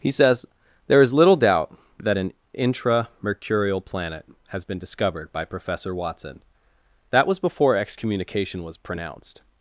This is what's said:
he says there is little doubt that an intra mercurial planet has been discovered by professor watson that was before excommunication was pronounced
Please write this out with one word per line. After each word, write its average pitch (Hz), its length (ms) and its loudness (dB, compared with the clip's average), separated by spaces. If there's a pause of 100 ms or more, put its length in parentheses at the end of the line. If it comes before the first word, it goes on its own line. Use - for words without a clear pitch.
he 139 100 -2
says 131 360 2 (400)
there 139 120 6
is 127 140 6
little 170 220 6
doubt 98 420 2 (240)
that 104 160 0
an 95 160 -2 (220)
intra 120 560 0 (120)
mercurial 101 600 -2
planet 82 440 -8 (220)
has 92 160 -8
been 95 160 -8
discovered 87 540 -4
by 82 100 -6
professor 92 500 -8
watson 80 460 -10 (720)
that 131 160 4
was 185 140 -2
before 143 360 2
excommunication 98 880 -4
was 82 160 -12
pronounced - 640 -12 (200)